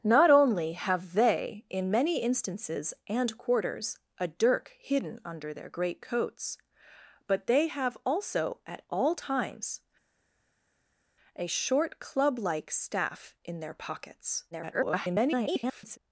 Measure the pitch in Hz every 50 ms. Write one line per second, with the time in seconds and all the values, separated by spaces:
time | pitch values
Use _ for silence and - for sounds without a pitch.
0 | - 214 226 262 339 330 285 285 294 254 214 175 160 160 170 - - 202 185 175
1 | 185 170 170 196 240 240 175 - 92 - - 208 - _ - 190 185 185 190 226
2 | 285 339 349 277 - 240 254 - - - 175 208 - - 160 156 151 - - _
3 | _ - 208 247 254 226 220 - - - 247 226 - 151 95 - - - - -
4 | _ _ _ - 185 170 - _ 214 247 247 - - - - _ - - 277 277
5 | 202 156 - - _ - 165 160 151 151 151 - - - - 175 180 175 - _
6 | - - 240 240 196 - - - - - - _ _ _ _ _ - - - -
7 | - - - _ _ - 196 196 - - 240 285 320 311 294 285 262 247 - -
8 | _ - 294 403 403 - - 170 160 - - _ _ - - - _ _ 170 185
9 | 240 302 349 - - - 269 262 202 135 - - - - - - _ _ _ _
10 | _ _ _ _ _ _ _ _ _ _ _ _ _ _ _ _ _ _ _ _
11 | _ _ _ _ _ _ _ - 175 170 - - - - 262 277 330 - - _
12 | - - - 254 277 294 254 240 208 180 160 156 - - - - - - - 196
13 | 165 - - - - - _ _ _ - 170 165 160 156 - - - - 160 -
14 | - - - _ - - - - - _ - 160 165 160 - 180 185 - - 196
15 | - 185 180 190 240 285 320 254 220 233 370 - - 254 - - - - - -
16 | _ _